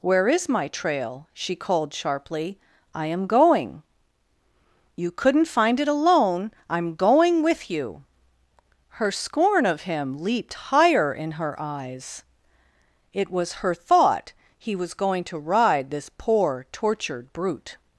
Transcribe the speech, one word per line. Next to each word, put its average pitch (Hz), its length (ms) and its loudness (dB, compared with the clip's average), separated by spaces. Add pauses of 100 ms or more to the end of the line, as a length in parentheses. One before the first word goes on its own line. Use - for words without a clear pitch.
"Where 185 260 2
is 339 220 0
my 196 180 0
trail?" 139 640 -6
she - 240 -8
called 156 380 -2
sharply. 156 640 -6 (360)
"I 156 120 -6
am 175 220 -4
going." 220 560 2 (1120)
"You 175 160 -4
couldn't 277 340 2
find 240 340 2
it 294 80 0
alone. 294 640 2 (160)
I'm 170 280 -4
going 311 480 4
with 320 260 -2
you." 135 340 -6 (920)
Her 208 160 -2
scorn 339 560 0
of 160 140 -2
him 147 400 -6
leaped 220 340 -4
higher 277 580 2
in 156 200 -6
her 151 260 -6
eyes. 135 640 -10 (920)
It 196 160 -2
was - 320 -4
her 180 140 0
thought 247 580 2 (240)
he 214 180 -6
was 180 200 -6
going 190 300 -2
to 170 120 -10
ride 156 540 2
this 147 260 -8
poor, 160 540 0
tortured 180 640 -6
brute. 170 420 -6 (240)